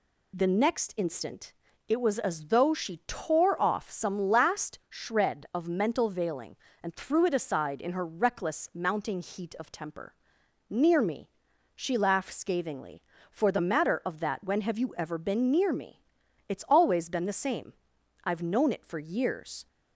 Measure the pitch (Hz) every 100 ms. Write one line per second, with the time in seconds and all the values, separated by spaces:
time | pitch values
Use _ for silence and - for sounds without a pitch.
0 | _ _ _ 180 190 190 294 339 - -
1 | 175 - 147 - - _ _ _ _ 233
2 | 240 202 185 160 151 226 294 311 - 170
3 | - - - 320 370 - 202 - - -
4 | 208 202 196 226 302 403 - - _ -
5 | - 220 180 135 - 175 170 175 220 240
6 | 226 180 170 139 101 - _ _ 170 -
7 | - 302 349 269 - 165 147 143 160 180
8 | 170 165 240 240 170 - - 175 180 214
9 | 214 185 165 - 170 - 165 - 151 -
10 | - _ _ _ _ _ _ 214 320 330
11 | 196 139 - _ _ _ _ - - 247
12 | 196 190 - - - 175 165 135 92 80
13 | _ _ - - 208 180 175 247 330 170
14 | 190 156 156 131 - 202 202 214 254 -
15 | 165 165 170 208 254 302 392 196 95 _
16 | _ _ _ _ - 196 - 302 320 175
17 | 170 170 185 196 277 196 - _ _ _
18 | _ _ 185 170 170 208 302 185 - 165
19 | 156 196 247 90 - - - _ _